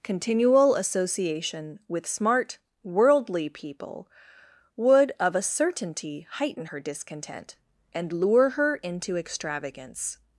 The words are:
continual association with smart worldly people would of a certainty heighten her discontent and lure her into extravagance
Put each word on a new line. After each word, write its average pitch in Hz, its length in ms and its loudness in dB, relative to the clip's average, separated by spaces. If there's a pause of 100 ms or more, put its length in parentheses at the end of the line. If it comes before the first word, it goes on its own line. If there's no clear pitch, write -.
continual 240 720 4
association 170 1120 -4
with 170 200 -4
smart 233 500 0 (260)
worldly 196 680 2
people - 600 -12 (680)
would 269 440 6
of 180 160 2
a 190 80 2
certainty 165 840 -2
heighten 214 400 -6
her 147 140 -10
discontent - 800 -12 (360)
and 170 180 -4
lure 214 380 4
her 294 280 0
into 175 400 -6
extravagance 143 1040 -8 (180)